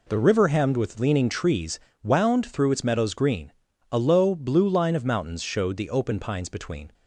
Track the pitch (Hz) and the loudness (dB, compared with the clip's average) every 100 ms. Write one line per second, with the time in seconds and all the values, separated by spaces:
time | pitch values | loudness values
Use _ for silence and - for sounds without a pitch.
0 | _ 107 135 220 185 151 135 123 107 104 | _ 2 4 4 4 4 2 0 -2 -2
1 | 131 147 123 - 180 113 80 - _ _ | 0 2 0 0 0 0 -4 -10 _ _
2 | 104 143 220 247 233 - 139 135 120 117 | 0 2 4 0 -2 0 0 2 0 0
3 | 110 - 143 98 71 _ _ _ _ 120 | -2 0 -2 -2 -8 _ _ _ _ -2
4 | 127 175 190 180 127 151 202 185 165 165 | 2 4 4 0 0 2 2 2 0 0
5 | 123 113 80 82 - 107 92 98 95 131 | -2 -2 -4 -8 -6 -2 -2 -4 -4 -2
6 | - 101 - 95 90 - - 78 73 _ | -2 -4 -4 -8 -8 -10 -10 -12 -12 _